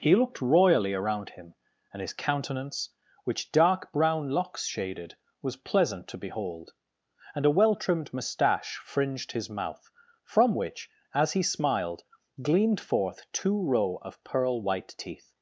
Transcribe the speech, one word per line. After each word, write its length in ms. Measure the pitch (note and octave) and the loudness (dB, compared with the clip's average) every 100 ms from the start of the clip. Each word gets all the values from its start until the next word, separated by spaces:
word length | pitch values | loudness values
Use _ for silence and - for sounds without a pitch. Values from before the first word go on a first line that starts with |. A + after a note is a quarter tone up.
He 140 | D3+ | 6
looked 260 | G3+ B3 - | 4 4 0
royally 540 | B2 D#3+ F#3+ C#3 G2 | 4 6 6 6 2
around 340 | G2 G#2 G#2+ G2+ | 0 -2 -4 -6
him; 240 | - F2 - _ _ _ | -14 -16 -20 _ _ _
and 80 | G2+ | -8
his 100 | F#2 | -8
countenance, 800 | - - C#3+ C#3 C3 C#3 - - _ _ _ | -4 -2 -2 -2 -6 -6 -8 -12 _ _ _
which 280 | - - - | -4 -4 0
dark 400 | D3+ E3+ F#3 - | 4 4 2 -4
brown 400 | D3 D#3+ D#3+ C#3 | 0 0 0 -2
locks 340 | D3 F#3 - | -2 -2 -6
shaded, 500 | - - F#2+ F2+ E2+ - _ _ | -6 -4 -4 -6 -10 -16 _ _
was 120 | C3+ | -6
pleasant 520 | - - G3 D#3 F#2+ - | -6 0 2 2 -2 -10
to 100 | F#2 | -10
behold; 560 | F#2+ A2 F#2+ E2 E2 _ _ _ _ _ - | -8 -6 -6 -8 -14 _ _ _ _ _ -10
and 100 | D3 | 0
a 60 | C#3+ | 2
well 240 | D3+ A3 | 4 4
trimmed 360 | G#3+ - E3+ D3 | 2 0 0 -2
moustache 680 | C3 - - C3+ F#2 - - | -6 -8 0 2 2 -4 -12
fringed 500 | - - C#3 C3 - | -4 -2 -2 -4 -6
his 140 | A#2 G#2 | -6 -6
mouth, 440 | G#2 F2 - _ _ _ _ | -6 -6 -8 _ _ _ _
from 320 | _ - B3 | _ 4 4
which, 340 | C3 F2 - - _ _ | 4 -2 -6 -16 _ _
as 200 | C#3 D#3 | 0 0
he 100 | F#3+ | 0
smiled, 600 | F3+ - D3 A2 F2 E2+ _ _ _ - | -2 0 0 0 -2 -6 _ _ _ -6
gleamed 380 | C3 F3 A3+ G3+ | 0 2 2 0
forth 460 | - A#2 F#2+ - - | 0 0 0 -6 -12
two 280 | - F#3+ G#3 | -4 -2 -2
row 380 | E3+ A#2+ G2 F2+ | 0 0 0 -4
of 220 | G2 - | -10 -14
pearl 380 | - C3 B2+ B2 | -6 -2 -2 -2
white 340 | G2 F#2+ - - | -2 -2 -4 -14
teeth. 360 | - - _ _ | -12 -12 _ _